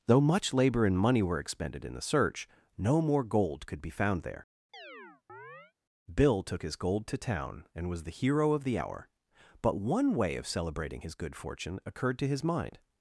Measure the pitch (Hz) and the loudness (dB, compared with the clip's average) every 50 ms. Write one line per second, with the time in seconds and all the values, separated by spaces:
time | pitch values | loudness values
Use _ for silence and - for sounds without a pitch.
0 | _ - 117 135 143 147 170 208 - - - 131 127 135 107 120 110 98 92 92 | _ 8 8 8 8 6 4 4 2 2 2 4 4 4 6 4 4 4 6 6
1 | 98 117 131 113 98 87 87 73 71 - - - 78 71 64 69 - 62 62 62 | 4 4 4 4 4 2 0 -2 -4 -8 -8 -6 -6 -6 -6 -8 -10 -8 -8 -8
2 | - - - 147 110 76 - - - _ _ _ _ _ _ - 92 110 143 165 | -4 0 2 2 2 2 0 -6 -16 _ _ _ _ _ _ -2 0 2 2 2
3 | 160 151 147 143 127 104 110 107 101 80 71 69 - - 87 73 - - - - | 2 2 2 0 0 2 2 2 2 2 -2 -8 -8 -10 -10 -8 -8 -10 -4 -2
4 | 104 104 98 82 - 58 50 50 - _ _ _ _ _ - 762 679 587 523 440 | 0 0 0 0 -4 -6 -10 -10 -16 _ _ _ _ _ -20 -20 -18 -18 -18 -18
5 | 392 - 719 _ _ - 359 494 523 554 - 554 622 _ _ _ _ _ _ _ | -20 -20 -20 _ _ -18 -18 -16 -16 -16 -16 -18 -20 _ _ _ _ _ _ _
6 | _ - 85 - 135 147 113 95 92 - 98 87 - 80 - _ - 90 95 107 | _ -6 2 4 4 4 4 2 -2 -6 -8 -6 -6 -8 -8 _ -2 -2 -2 -2
7 | 107 - - 127 - - 107 78 67 58 50 - 78 _ _ 80 87 87 87 82 | -2 -6 -8 -6 -4 -4 -4 -4 -4 -8 -10 -14 -18 _ _ -8 -6 -4 -4 -6
8 | 78 82 - - - 127 143 151 151 151 151 147 135 131 117 87 60 50 50 - | -8 -10 -6 -2 0 0 2 2 2 2 2 0 0 -2 -2 -2 -2 -4 -8 -12
9 | - _ _ _ _ _ _ _ - - - - - 113 - - 98 120 175 247 | -14 _ _ _ _ _ _ _ -20 -20 -12 0 0 0 0 0 -2 0 2 2
10 | 285 277 220 131 101 85 69 62 - - - 92 85 82 73 82 78 71 67 62 | 2 2 2 2 0 0 -2 -4 -6 -4 -4 -2 -2 -2 -2 -4 -4 -4 -6 -8
11 | - 82 - - 90 80 71 - - 76 71 - - 82 90 98 _ 95 - - | -10 -10 -8 -8 -8 -8 -8 -8 -10 -10 -8 -8 -8 -8 -8 -8 _ -12 -8 -2
12 | - 127 127 - 143 135 143 135 139 165 170 151 - - - - _ _ _ _ | -2 -2 -2 -2 -2 -2 -2 -2 -2 -2 -2 -2 -4 -6 -10 -16 _ _ _ _